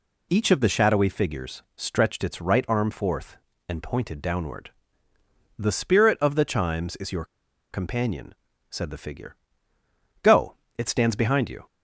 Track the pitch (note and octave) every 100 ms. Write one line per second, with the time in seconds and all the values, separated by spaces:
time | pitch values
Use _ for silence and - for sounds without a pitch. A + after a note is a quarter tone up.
0 | _ _ _ F#3+ - D#3 A2+ - G#2+ G#2
1 | G2 - F#2 C#2+ B1+ - _ - - -
2 | A2 - - - E2+ A2 B2+ A2 G#2+ -
3 | G2 D2 - - _ _ - E2 - B2
4 | - D2 F2 F2 D#2 G#1 - _ _ _
5 | _ _ _ _ _ - G#2+ - - F#3+
6 | A3 - C#3+ D3 C#3+ A#2 F2 E2 F2 -
7 | F#2 F2 - _ _ _ _ - F2+ A#2+
8 | B2 D2 G1+ - _ _ _ - E2 D2
9 | - C#2+ - _ _ _ _ _ _ _
10 | _ _ G#3 G#3 A#1+ _ _ - A#2+ -
11 | A#2 A2 A2+ C#3 A2+ - - _